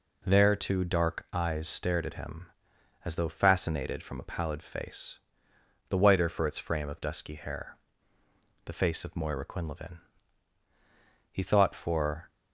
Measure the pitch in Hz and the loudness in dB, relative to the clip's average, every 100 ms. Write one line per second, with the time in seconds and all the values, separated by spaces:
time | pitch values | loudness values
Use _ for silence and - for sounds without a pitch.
0 | _ _ - 98 101 101 - 95 90 87 | _ _ 2 6 6 4 0 0 2 2
1 | 82 - - 87 85 78 80 - 90 87 | 2 -2 -8 -4 -2 -2 -2 -2 0 0
2 | 69 - - 80 90 _ _ _ _ _ | -2 -8 -10 -10 -14 _ _ _ _ _
3 | 85 80 80 - 98 92 - 76 67 69 | -6 -2 -2 4 4 4 2 -2 -2 -6
4 | - 67 - - 82 76 - - - - | -8 -10 -8 -6 -4 -4 -8 -8 -8 -8
5 | - - _ _ _ _ _ _ _ 92 | -10 -10 _ _ _ _ _ _ _ 4
6 | 101 95 85 - 78 - - 78 73 73 | 6 6 2 0 -2 -2 -4 -2 -2 -6
7 | 76 - - 76 78 71 - - _ _ | -4 -4 -6 -10 -8 -8 -10 -18 _ _
8 | _ _ _ _ _ _ - - 90 80 | _ _ _ _ _ _ -12 0 0 0
9 | 82 - 78 69 69 90 80 73 80 85 | -4 -4 -2 -4 -4 -6 -6 -8 -10 -14
10 | _ _ _ _ _ _ _ _ _ _ | _ _ _ _ _ _ _ _ _ _
11 | _ _ _ - 90 104 98 - - 82 | _ _ _ -6 2 6 4 2 -2 0
12 | 76 76 - _ _ | 0 -2 -10 _ _